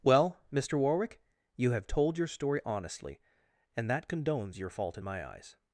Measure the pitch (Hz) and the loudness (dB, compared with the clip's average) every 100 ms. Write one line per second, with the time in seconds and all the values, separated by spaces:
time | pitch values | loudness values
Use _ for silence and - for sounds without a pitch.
0 | 139 131 175 - _ 139 - 147 135 165 | 8 8 6 -2 _ -4 0 2 2 2
1 | 226 - _ _ _ - 123 117 - - | -2 -8 _ _ _ -2 0 0 0 2
2 | 147 165 165 - 143 143 113 104 82 - | 2 2 -4 -2 -2 -2 -2 -4 -6 -10
3 | - 69 _ _ _ _ _ - 113 135 | -12 -12 _ _ _ _ _ -6 -2 -2
4 | - 170 147 147 101 92 92 - 92 104 | -2 -2 0 -2 -4 -6 -8 -4 -4 -4
5 | 98 95 67 50 - - _ | -8 -8 -8 -14 -20 -20 _